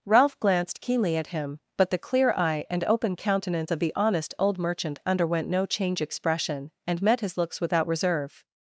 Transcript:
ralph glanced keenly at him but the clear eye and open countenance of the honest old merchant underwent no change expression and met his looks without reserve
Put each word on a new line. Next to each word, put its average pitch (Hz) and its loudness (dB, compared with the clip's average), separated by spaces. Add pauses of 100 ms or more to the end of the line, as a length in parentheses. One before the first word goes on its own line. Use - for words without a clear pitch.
ralph 247 6
glanced 180 0
keenly 220 0
at 160 -2
him 147 -4 (180)
but 185 4
the 185 0
clear 262 2
eye 156 0
and 175 -2
open 214 2
countenance 175 -2
of 160 0
the 165 0
honest 196 0
old 196 0
merchant 170 -4
underwent 170 0
no 185 0
change 185 -2
expression 151 -4 (160)
and 175 -2
met 214 4
his 196 -4
looks 170 -4
without 165 0
reserve 165 -2 (180)